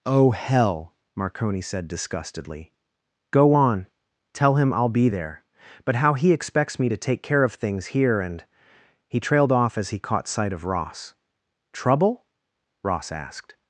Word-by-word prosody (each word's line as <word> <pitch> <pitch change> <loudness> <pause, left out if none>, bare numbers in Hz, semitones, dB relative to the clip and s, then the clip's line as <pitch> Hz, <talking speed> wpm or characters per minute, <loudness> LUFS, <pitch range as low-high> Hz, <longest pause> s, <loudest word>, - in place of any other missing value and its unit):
"Oh, 135 0 +5
hell," 105 -11 0 0.2
Marconi 95 0 -4
said 90 -2 -7
disgustedly. 80 0 -9 0.6
"Go 145 +1 +6
on. 125 -10 +3 0.4
Tell 140 -1 +3
him 140 -2 +3
I'll 120 +1 +1
be 120 +2 +3
there. 80 -8 -5 0.4
But 130 - 0
how 150 +4 +4
he 175 +7 +4
expects 150 -1 -1
me 130 -2 +1
to 110 -3 -2
take 125 +2 -3
care 145 -2 +3
of 120 -5 +1
things 100 -5 -5
here 130 -6 +2
and," 85 -3 -8 0.6
He 120 - -2
trailed 145 -1 +3
off 120 -3 +2
as 100 -3 -3
he 105 - -6
caught - - -3
sight 105 -2 -2
of 90 -2 -9
Ross. 90 -4 -6 0.6
"Trouble?" 190 - +1 0.6
Ross - - -4
asked. 425 - -12
120 Hz, 160 wpm, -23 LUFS, 95-135 Hz, 0.6 s, Go